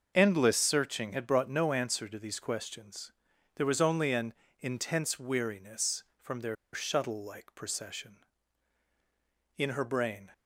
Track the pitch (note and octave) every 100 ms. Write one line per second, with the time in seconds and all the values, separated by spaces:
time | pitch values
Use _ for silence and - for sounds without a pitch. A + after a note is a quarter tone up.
0 | _ F3+ G3+ E3 A#2+ - - D3+ C3+ -
1 | G#2+ C3 A#2+ C3 C3 C#3+ E3 C3 B2 -
2 | A2 G#2+ G#2+ - - A2+ - - G#2 -
3 | - _ _ _ _ - C#3 C3+ D#3+ E3
4 | D3 B2 A#2 - _ _ C3+ B2 - E3
5 | D#3 - B2+ C3 A#2 G2+ G2 A2 - -
6 | _ _ - B2 A#2 A2 _ - - D3+
7 | C3 G#2+ G2+ F#2+ - - G#2+ - G#2 -
8 | A2 G2+ _ _ _ _ _ _ _ _
9 | _ _ _ _ _ - C#3 C3 A#2+ B2+
10 | A#2 G2+ G2 _